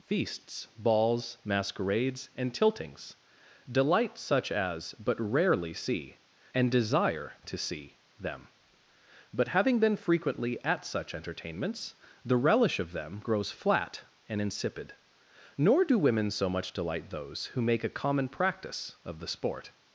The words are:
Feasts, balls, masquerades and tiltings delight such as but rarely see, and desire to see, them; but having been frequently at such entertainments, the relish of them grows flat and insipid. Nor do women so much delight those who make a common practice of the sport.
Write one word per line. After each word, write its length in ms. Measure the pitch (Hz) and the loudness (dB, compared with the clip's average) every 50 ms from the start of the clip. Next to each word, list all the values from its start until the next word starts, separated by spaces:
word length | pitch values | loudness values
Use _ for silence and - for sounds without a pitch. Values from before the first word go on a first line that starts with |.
Feasts, 640 | _ _ 208 202 110 - - - _ - - - - - _ | _ _ -2 -2 -2 -2 -6 -12 _ -14 -14 -14 -14 -14 _
balls, 600 | 110 104 117 110 107 110 113 117 120 120 - - - _ | 0 2 4 6 6 6 4 2 0 -2 -8 -14 -10 _
masquerades 840 | 104 101 101 95 - - - 95 98 101 113 127 131 131 135 - - _ | 0 0 0 0 -2 -4 -2 0 2 2 2 0 0 -4 -6 -14 -14 _
and 180 | - 127 127 120 | -4 -4 -4 0
tiltings 640 | - 220 220 214 - - - 71 - - - - _ _ _ _ _ - - - - _ - | 4 2 2 2 0 -12 -12 -12 -16 -18 -18 -20 _ _ _ _ _ -20 -20 -20 -20 _ 0
delight 480 | 120 131 135 143 170 208 247 - - - | 2 2 4 4 4 2 2 0 -6 -14
such 340 | - - 143 131 - - | -2 0 0 0 2 0
as 420 | - 101 95 90 85 82 85 - - | -2 0 0 0 -2 -4 -8 -10 -14
but 260 | - 107 123 110 - | -4 -2 -2 0 0
rarely 540 | 117 104 113 143 180 190 156 95 85 82 85 | 0 0 2 2 4 4 2 2 0 -4 -6
see, 420 | - - - 120 85 69 67 - _ _ _ _ _ _ - - | -6 -4 -2 -2 -2 -4 -10 -16 _ _ _ _ _ _ -4 2
and 180 | 131 127 123 | 2 2 4
desire 640 | 120 127 113 104 127 165 202 151 85 76 71 67 - - - | 4 2 2 2 2 2 2 0 -2 -4 -8 -10 -14 -16 -10
to 140 | - - 90 | -8 -8 -6
see, 380 | - - 87 76 71 69 - _ _ _ _ | -6 -6 -8 -8 -10 -14 -20 _ _ _ _
them; 300 | - 98 85 71 65 65 - _ _ _ _ _ _ _ _ _ _ _ _ - - - _ - | -8 -8 -8 -8 -8 -14 -20 _ _ _ _ _ _ _ _ _ _ _ _ -20 -20 -20 _ -2
but 140 | 117 120 123 | -2 -2 2
having 320 | 120 180 202 262 247 233 | 2 2 4 4 4 4
been 160 | 220 220 214 | 4 4 2
frequently 680 | - - - 170 165 - 147 127 - 120 123 123 - - | 2 2 2 2 4 2 -2 -2 0 -2 -2 -2 -2 -2
at 200 | 156 170 156 - | -2 -2 -2 -4
such 320 | - - 90 82 - - | -4 -4 -4 -4 -4 -8
entertainments, 800 | 82 80 85 80 - - 82 80 87 127 202 233 - - - - _ - - - - _ | -8 -8 -8 -10 -8 -8 -8 -6 -4 -4 -4 -4 -6 -10 -14 -14 _ -20 -20 -20 -14 _
the 120 | 117 127 | 2 2
relish 420 | 123 123 151 202 262 247 156 - - | 4 4 4 4 6 4 2 2 -2
of 140 | 90 82 | -4 -4
them 280 | 85 80 76 76 95 104 | -4 -8 -6 -6 -10 -8
grows 300 | - 113 110 104 101 - | 0 2 2 2 2 -2
flat 520 | - - - 196 196 113 85 - - - - - _ _ _ - | -8 -2 0 2 2 2 0 -4 -10 -16 -18 -20 _ _ _ -4
and 140 | 113 104 | -2 -2
insipid. 540 | 104 101 - - - 110 - - 73 - - _ _ _ _ _ _ _ - - - - - | -2 -2 -2 -2 -4 -4 -4 -6 -12 -12 -16 _ _ _ _ _ _ _ -20 -20 -20 -14 -2
Nor 300 | - 143 185 254 339 381 | 2 4 4 6 4 4
do 120 | - 254 208 | 4 4 6
women 320 | 156 131 113 110 107 104 | 6 4 4 4 2 0
so 200 | 104 - 101 92 | 0 0 0 0
much 240 | 92 92 92 - - | 0 0 -2 -2 -4
delight 340 | 101 85 82 85 82 80 92 | -4 -2 -2 -2 -4 -6 -6
those 380 | - 76 73 71 76 - - - - | -8 -8 -8 -8 -8 -10 -10 -6 -2
who 60 | 127 | 0
make 200 | 117 117 117 113 | 2 2 2 2
a 60 | - 110 | 0 -4
common 400 | - - - 143 139 143 131 127 | -4 -2 -2 0 0 0 -2 -2
practice 680 | - - 180 190 180 - - 64 - - - - - _ _ | -2 -2 -2 -2 -2 -4 -12 -12 -10 -10 -12 -12 -16 _ _
of 140 | - 82 78 | -10 -10 -8
the 80 | 82 - | -8 -10
sport. 440 | - - - 113 71 65 - - _ _ _ _ | -8 -4 -4 -4 -4 -4 -10 -16 _ _ _ _